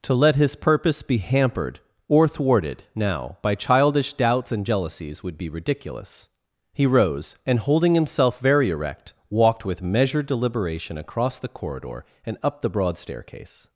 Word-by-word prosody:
To 130 - +1
let 150 +4 +6
his 145 -1 +3
purpose 155 0 +1
be 125 -4 0
hampered 125 - 0 0.3
or 155 +2 +6
thwarted 125 - 0
now 100 - -3
by 105 - +1
childish 135 +7 +3
doubts 125 -2 +1
and 105 -4 -3
jealousies 80 -8 -4
would 90 -5 -9
be 85 - -7
ridiculous. 85 - -7 0.5
He 140 - +2
rose, 90 - +2
and 125 -2 +2
holding 160 +8 +3
himself 135 -6 +2
very 135 0 +4
erect, 75 -4 -7 0.2
walked 115 +1 +3
with 95 -1 -5
measured 130 +10 +1
deliberation 115 - -3
across 120 - -3
the - - -9
corridor - - -10 0.2
and - - -6
up 145 +1 -3
the - - -1
broad 90 -5 -2
staircase. - - -14
120 Hz, 155 wpm, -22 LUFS, 90-140 Hz, 0.5 s, let